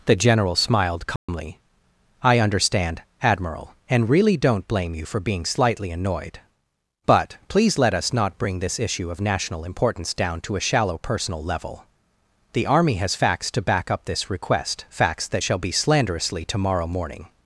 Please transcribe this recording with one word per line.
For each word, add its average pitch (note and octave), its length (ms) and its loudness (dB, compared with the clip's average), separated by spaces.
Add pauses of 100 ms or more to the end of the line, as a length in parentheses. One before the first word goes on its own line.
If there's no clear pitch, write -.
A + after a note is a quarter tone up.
The A#2+ 100 6
general G#2 400 4
smiled F2+ 500 0
calmly. E2 540 -8 (640)
"I B2 160 6
understand, F#2+ 640 0 (180)
Admiral, F#2 540 0 (120)
and A#2 220 2
really F#3+ 260 4
don't B2+ 320 2
blame F2 280 -2
you D#2 100 -6
for - 140 -4
being F2+ 260 -2
slightly A2+ 460 0
annoyed. F2 480 -4 (680)
But, F#2+ 320 4 (120)
please G#3 280 2
let A#2 160 4
us F2 180 -2
not G#2+ 280 -2
bring F#2 220 -2
this F2+ 180 -4
issue F#2 320 -4
of E2+ 100 -6
national F#2+ 420 -2
importance F#2 520 -2
down E2+ 260 -2
to - 140 -6
a F2+ 120 -2
shallow G2+ 300 0
personal F2 460 -6
level. - 420 -6 (680)
The A#2+ 120 0
Army C#3+ 300 4
has F#2 200 -2
facts - 380 0
to G2+ 100 -2
back F#2 300 0
up - 140 -4
this - 240 -6
request - 600 -4
facts - 380 -2
that F#2+ 160 -2
shall G2 180 -2
be F#2 120 -4
slanderously F#2 760 0
tomorrow F#2+ 420 0
morning." E2 440 -6 (140)